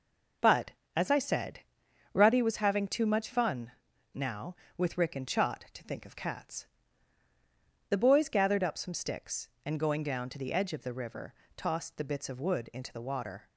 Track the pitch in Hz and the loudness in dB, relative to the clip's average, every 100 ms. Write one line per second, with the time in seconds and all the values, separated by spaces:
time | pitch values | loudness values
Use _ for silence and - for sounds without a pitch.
0 | _ _ _ _ 226 135 - _ _ - | _ _ _ _ 6 6 2 _ _ -2
1 | 180 285 - 135 98 - _ _ _ _ | 2 0 2 -2 -2 -10 _ _ _ _
2 | _ - 208 247 226 - 208 202 202 - | _ 6 6 6 2 2 0 0 -2 0
3 | 220 214 - - 226 127 117 _ _ _ | 2 2 0 0 0 -2 -8 _ _ _
4 | _ - 131 107 135 - - - 180 - | _ -4 -4 -4 -8 -12 -18 -2 -2 2
5 | 165 135 131 226 151 - - - - 131 | 0 0 -4 2 2 0 -12 -18 -8 -8
6 | 196 - 170 123 - - - _ _ _ | -8 -8 -6 -6 -10 -16 -16 _ _ _
7 | _ _ _ _ _ _ _ _ _ 196 | _ _ _ _ _ _ _ _ _ 4
8 | 247 285 302 208 190 202 175 - - 170 | 6 6 4 2 4 2 0 -2 -8 -6
9 | - 113 - - - _ 147 156 156 151 | -6 -6 -8 -10 -10 _ -6 -2 0 0
10 | 151 127 123 135 131 180 196 143 127 123 | -2 -4 -6 -6 -2 -2 -2 -4 -6 -6
11 | 117 - 110 _ _ - 180 160 - - | -6 -8 -12 _ _ -6 -2 -2 -6 -10
12 | 139 143 - 127 156 151 117 131 123 117 | -6 -6 -6 -4 -2 -2 -4 -10 -10 -10
13 | 120 135 113 98 _ | -6 -6 -6 -10 _